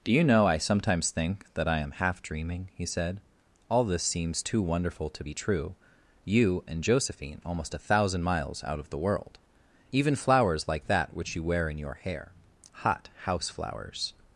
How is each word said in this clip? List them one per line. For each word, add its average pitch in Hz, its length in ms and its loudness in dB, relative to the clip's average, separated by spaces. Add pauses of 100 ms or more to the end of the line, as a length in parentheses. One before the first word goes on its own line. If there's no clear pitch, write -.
"Do 101 80 0
you 143 120 6
know 113 240 6
I 82 100 4
sometimes 98 540 0
think 85 420 -2
that 80 140 0
I 82 100 2
am 73 140 -4
half 90 320 -2
dreaming," 87 500 -6
he 87 140 -6
said. 90 340 -4 (480)
"All 123 140 4
this 90 180 0
seems 82 400 -2
too 113 200 0
wonderful 85 480 -2
to - 160 -10
be 73 100 -8
true 92 420 -2 (480)
you, 95 440 4
and 80 160 -4
Josephine, 104 600 -2
almost 85 300 -4
a 82 80 -8
thousand 101 400 2
miles 80 420 -2
out 76 160 -4
of 71 120 -12
the 71 100 -4
world. - 380 -2 (520)
Even 143 240 2
flowers 117 520 4
like 78 180 -2
that 90 300 0
which - 200 -6
you 87 60 -4
wear 85 260 0
in 76 120 -6
your 71 160 -8
hair - 400 -10 (500)
hot - 240 0 (140)
house 90 260 -2
flowers!" - 640 -8 (240)